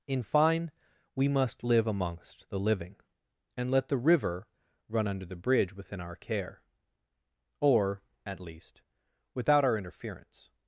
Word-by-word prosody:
In 135 -2 -1
fine, 160 +7 +3 0.4
we 135 +1 +3
must 135 -5 0
live 115 -2 +4
amongst 90 -5 -5
the 95 - -3
living, 100 -2 -1 0.6
and 125 +1 -2
let 135 0 +2
the 140 - +2
river 130 - +2 0.4
run 110 -1 0
under 95 -1 -4
the 95 +1 -9
bridge 95 0 +2
within 100 -1 -9
our 85 0 -8
care, - - -5 1.0
or, 100 -8 +3 0.2
at 100 -2 -7
least, 85 -3 -14 0.5
without 145 +3 +4
our 120 -4 +3
interference. 90 -3 -11
110 Hz, 140 wpm, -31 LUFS, 95-135 Hz, 1.0 s, live